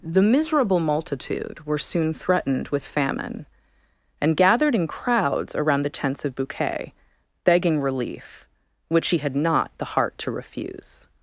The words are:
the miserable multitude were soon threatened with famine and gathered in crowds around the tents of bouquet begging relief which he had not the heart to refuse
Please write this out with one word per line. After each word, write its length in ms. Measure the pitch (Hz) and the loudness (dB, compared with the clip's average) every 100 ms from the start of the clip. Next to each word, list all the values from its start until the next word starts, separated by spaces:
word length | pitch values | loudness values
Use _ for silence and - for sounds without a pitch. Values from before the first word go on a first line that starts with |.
the 200 | 165 175 | 2 4
miserable 560 | 208 269 311 302 220 180 | 4 4 2 0 2 2
multitude 840 | 160 151 - 135 - - - - 147 | 2 0 -2 -6 -4 -4 -6 -10 -4
were 100 | 151 | -4
soon 340 | - 175 160 | -2 -2 -2
threatened 580 | 160 - 180 - 135 - | -2 0 0 2 -2 -2
with 140 | 143 | -4
famine 640 | - - 139 - - - 151 _ _ _ _ _ _ _ | -2 -4 -2 -4 -6 -10 -14 _ _ _ _ _ _ _
and 160 | 160 | 0
gathered 380 | 151 185 240 302 | 4 4 4 2
in 140 | 233 165 | 2 0
crowds 680 | - - 233 151 82 87 | -4 0 0 2 0 -2
around 300 | - 151 143 | -2 2 2
the 80 | 143 | 0
tents 340 | - 139 135 | -2 -4 -2
of 80 | 139 | -4
bouquet 640 | 131 131 - 151 - - _ _ _ _ _ | -4 -6 -4 -4 -4 -8 _ _ _ _ _
begging 360 | - 175 175 156 | 4 4 4 2
relief 680 | 139 131 101 - - - - _ _ _ _ | 0 -2 -4 -6 -14 -20 -20 _ _ _ _
which 220 | 165 - | 0 2
he 100 | 165 | 0
had 180 | 139 | 0
not 380 | 135 165 147 - - | 0 2 2 0 -6
the 80 | |
heart 320 | 139 - 117 - | -2 0 0 -2
to 120 | - | -6
refuse 760 | 113 - - - - - - - _ | -6 -8 -8 -8 -10 -16 -20 -20 _